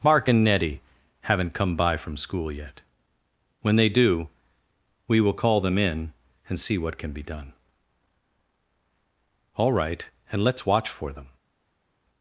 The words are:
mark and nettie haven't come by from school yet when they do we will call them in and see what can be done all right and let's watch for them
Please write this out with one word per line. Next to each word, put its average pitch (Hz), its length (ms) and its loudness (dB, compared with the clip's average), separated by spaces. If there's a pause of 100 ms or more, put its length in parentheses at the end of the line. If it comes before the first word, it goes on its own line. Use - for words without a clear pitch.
mark 147 260 4
and 113 180 4
nettie 90 360 2 (420)
haven't 92 320 0
come 92 200 0
by 85 220 0
from 78 200 -10
school 80 360 -8
yet 71 300 -14 (800)
when 107 120 2
they 110 140 6
do 92 400 2 (800)
we 113 100 4
will 101 140 4
call 107 280 2
them 92 160 0
in 80 360 -2 (360)
and 90 100 -4
see 101 200 -4
what 82 200 -6
can 78 120 -8
be 73 120 -10
done 73 300 -12 (2000)
all 123 160 2
right 85 360 -2 (220)
and 101 140 -2
let's 127 200 -2
watch 107 240 0
for - 220 -10
them 69 200 -18 (920)